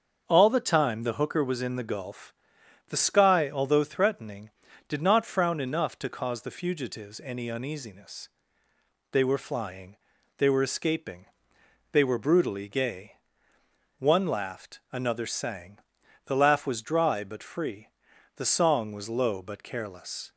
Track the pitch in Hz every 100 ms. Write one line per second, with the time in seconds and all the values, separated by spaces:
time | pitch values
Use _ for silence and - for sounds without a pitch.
0 | _ _ _ 170 214 247 - 160 139 110
1 | 117 110 151 160 131 123 123 127 110 104
2 | 92 - - _ _ _ _ _ _ 147
3 | - 202 196 180 143 147 135 147 147 -
4 | 202 - 110 101 107 _ _ - _ 147
5 | 175 220 - - 175 165 127 156 147 -
6 | 123 - 127 117 120 - 175 170 127 117
7 | 101 107 151 123 117 117 135 151 123 95
8 | - - - _ _ _ _ _ _ _
9 | _ 135 131 135 - 131 101 92 92 101
10 | _ _ _ _ 139 135 135 - 165 156
11 | - 90 - _ _ _ _ _ _ 151
12 | 131 120 123 180 131 98 101 135 131 92
13 | 104 _ _ _ _ _ _ _ _ _
14 | 135 175 185 110 95 92 - - _ 127
15 | 127 113 113 - 127 95 87 101 _ _
16 | _ _ - 135 143 147 - 113 110 160
17 | 165 104 101 107 - - 151 101 - _
18 | _ _ _ - 135 - 165 139 107 104
19 | 104 117 123 95 92 101 - 123 104 90
20 | - - -